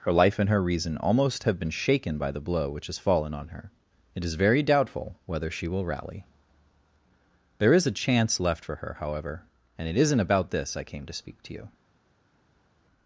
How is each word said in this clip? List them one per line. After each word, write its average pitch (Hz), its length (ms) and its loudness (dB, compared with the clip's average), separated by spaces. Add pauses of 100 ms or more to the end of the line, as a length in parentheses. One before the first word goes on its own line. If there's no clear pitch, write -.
Her - 100 0
life 87 280 6
and 101 100 2
her 104 140 4
reason 85 340 0
almost 127 460 0
have 98 160 0
been 82 100 -2
shaken 104 480 0
by 71 140 -2
the 71 80 -6
blow 78 320 -2
which 73 160 -10
has - 100 -10
fallen 78 380 0
on 71 140 -10
her. - 220 -16 (440)
It 87 100 -4
is 85 80 -2
very 104 300 4
doubtful 143 520 0 (120)
whether 80 240 -2
she - 160 -6
will 92 180 -2
rally. 82 400 -8 (1300)
There 110 140 6
is 180 120 4
a 131 60 2
chance 113 480 0
left 87 260 0
for 76 120 -8
her, - 220 -10
however, 76 440 -6 (340)
and 82 100 -6
it 82 80 -4
isn't 147 240 4
about 95 300 2
this 71 260 -4
I 73 80 -6
came 71 220 -12
to - 80 -12
speak - 300 -16
to - 100 -14
you. - 160 -14 (1400)